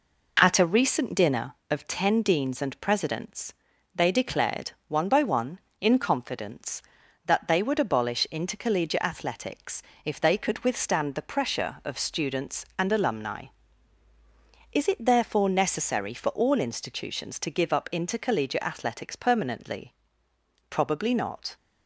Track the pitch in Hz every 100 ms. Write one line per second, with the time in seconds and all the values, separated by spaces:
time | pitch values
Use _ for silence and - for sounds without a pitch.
0 | _ _ _ - 185 - 170 208 262 -
1 | 262 180 165 127 127 - _ 151 - -
2 | 196 226 208 160 131 127 139 - - 202
3 | 147 110 - - - - _ _ _ -
4 | 175 185 254 151 113 - - _ _ 151
5 | 185 277 262 127 120 180 _ _ 214 254
6 | - 131 - 123 104 - - - _ _
7 | _ _ - 170 - 170 214 294 214 131
8 | 120 120 - 156 175 - 233 190 165 -
9 | 180 160 143 - - - - - - -
10 | - - 160 202 - 220 254 240 - 175
11 | 147 139 - - 269 - 95 131 - 127
12 | - - 139 131 - - - - 190 214
13 | 147 110 107 101 - _ _ _ _ _
14 | _ _ _ _ _ _ - 294 285 -
15 | 226 240 220 214 196 185 190 - - 113
16 | 98 120 - - 247 277 120 - - -
17 | 104 - - - - 147 170 143 - 170
18 | 170 226 - 196 135 - - - 120 -
19 | - - - 233 135 113 - 104 - _
20 | _ _ _ _ _ _ _ - 143 151
21 | 220 240 113 - - - _ _